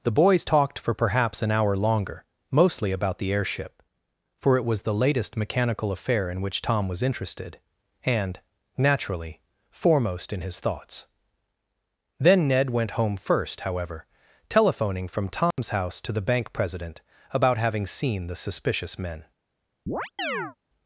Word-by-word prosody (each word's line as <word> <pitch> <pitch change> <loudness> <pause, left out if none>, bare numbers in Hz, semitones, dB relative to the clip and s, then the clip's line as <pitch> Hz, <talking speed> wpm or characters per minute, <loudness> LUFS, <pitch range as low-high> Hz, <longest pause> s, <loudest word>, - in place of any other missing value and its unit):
The 120 - +1
boys 175 - +6
talked 145 -2 +2
for 115 - -1
perhaps 115 -1 +1
an 110 0 +1
hour 105 -2 +2
longer, 110 0 -1 0.3
mostly 140 - +4
about 95 0 -2
the 95 +1 -2
airship, 100 -1 -3 0.6
for 135 -2 +4
it 125 - +1
was 115 -3 -1
the 110 - -1
latest 125 0 +1
mechanical 110 -1 -1
affair 95 -1 -1
in 90 +1 -6
which 100 -1 -2
Tom 105 -5 0
was 90 0 -3
interested, 125 -9 -3 0.4
and, 100 -7 -1 0.4
naturally, 90 - 0 0.3
foremost 115 - +1
in 100 - -4
his 90 0 +1
thoughts. - - -3 1.1
Then 175 -3 +6
Ned 130 0 +3
went 115 -3 -1
home 105 -4 -1
first, - - -1
however, 90 -4 -5 0.4
telephoning 110 - +2
from 100 -2 -3
Tom's 140 - 0
house 95 -3 -1
to 115 - -5
the 110 - -2
bank 125 +4 -1
president 90 -6 -4 0.3
about 130 -3 +3
having 110 -3 0
seen 100 - 0
the 90 - -7
suspicious - - 0
men. 85 -3 -8
110 Hz, 145 wpm, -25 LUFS, 95-125 Hz, 1.1 s, boys